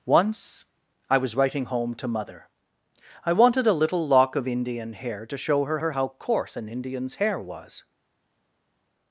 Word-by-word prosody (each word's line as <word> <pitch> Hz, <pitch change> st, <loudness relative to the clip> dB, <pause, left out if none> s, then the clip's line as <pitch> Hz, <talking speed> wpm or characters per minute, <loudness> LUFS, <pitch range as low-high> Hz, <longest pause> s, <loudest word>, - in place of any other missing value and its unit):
Once 215 Hz, +5 st, +2 dB, 0.5 s
I 135 Hz, -, +6 dB
was 130 Hz, -4 st, -2 dB
writing 135 Hz, 0 st, +1 dB
home 120 Hz, -1 st, -2 dB
to 125 Hz, -, -6 dB
mother. 110 Hz, -3 st, -6 dB, 0.8 s
I 170 Hz, -, +2 dB
wanted 245 Hz, +4 st, +6 dB
a 215 Hz, -, +7 dB
little 160 Hz, 0 st, +1 dB
lock 130 Hz, -1 st, +6 dB
of 135 Hz, -3 st, -1 dB
Indian 120 Hz, -2 st, -4 dB
hair 110 Hz, -1 st, -7 dB
to 140 Hz, -, -6 dB
show 140 Hz, +1 st, +2 dB
her 155 Hz, +1 st, -2 dB
her 160 Hz, -1 st, -2 dB
how 135 Hz, -1 st, -1 dB
coarse 235 Hz, -, -2 dB
an 110 Hz, -, -7 dB
Indian's 130 Hz, +2 st, -5 dB
hair 210 Hz, +2 st, 0 dB
was. -, -, -9 dB
135 Hz, 165 wpm, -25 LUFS, 125-155 Hz, 0.8 s, a